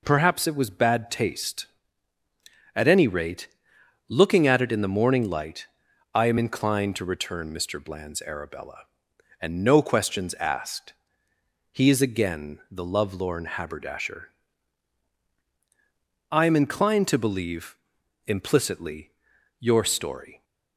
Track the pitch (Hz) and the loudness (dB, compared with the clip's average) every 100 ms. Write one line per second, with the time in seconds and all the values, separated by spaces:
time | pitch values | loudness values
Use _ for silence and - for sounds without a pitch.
0 | - 143 175 170 - 147 120 95 117 120 | 2 4 4 2 -4 -2 -4 2 2 2
1 | 110 - 104 - - - - _ _ _ | -2 -4 -4 -2 -10 -10 -16 _ _ _
2 | _ _ _ _ - _ _ 95 117 190 | _ _ _ _ -20 _ _ 2 6 6
3 | 135 90 82 85 - _ _ _ _ _ | 4 2 -4 -6 -14 _ _ _ _ _
4 | _ 123 202 196 143 127 123 107 98 98 | _ 4 6 6 4 4 2 0 0 2
5 | 120 131 107 80 78 - - _ _ _ | 2 2 0 -4 -6 -12 -20 _ _ _
6 | _ 113 117 117 117 - 107 104 101 92 | _ 0 2 2 0 -2 -2 0 -2 -4
7 | 90 92 - 87 80 78 - 73 71 76 | -6 -6 -6 -8 -8 -8 -8 -8 -12 -12
8 | 76 73 - 76 71 - 64 - - _ | -10 -10 -10 -10 -10 -14 -16 -18 -20 _
9 | _ _ _ _ 87 85 107 151 147 113 | _ _ _ _ -6 0 6 6 6 0
10 | - 104 90 - 82 65 - - - _ | 0 -6 -8 -6 -4 -4 -6 -14 -16 _
11 | _ _ _ _ _ _ _ - 135 131 | _ _ _ _ _ _ _ 2 4 4
12 | 135 110 98 80 76 73 _ 92 87 101 | 2 0 -2 -2 -8 -14 _ -10 -2 0
13 | 104 92 92 85 82 - 82 78 71 69 | -2 -4 -4 -4 -8 -8 -8 -10 -10 -10
14 | - - - _ _ _ _ _ _ _ | -10 -12 -20 _ _ _ _ _ _ _
15 | _ _ _ _ _ _ _ _ _ _ | _ _ _ _ _ _ _ _ _ _
16 | _ _ _ 156 165 160 139 - 202 214 | _ _ _ 2 4 4 2 2 2 2
17 | 190 135 107 95 85 82 - _ _ _ | 2 0 0 -2 -4 -6 -10 _ _ _
18 | _ _ - 98 - 147 - 87 82 78 | _ _ -6 -6 2 2 2 -6 -8 -12
19 | - _ _ _ _ _ 117 113 101 - | -16 _ _ _ _ _ 2 2 2 -4
20 | 78 65 - - _ _ _ | -6 -10 -16 -20 _ _ _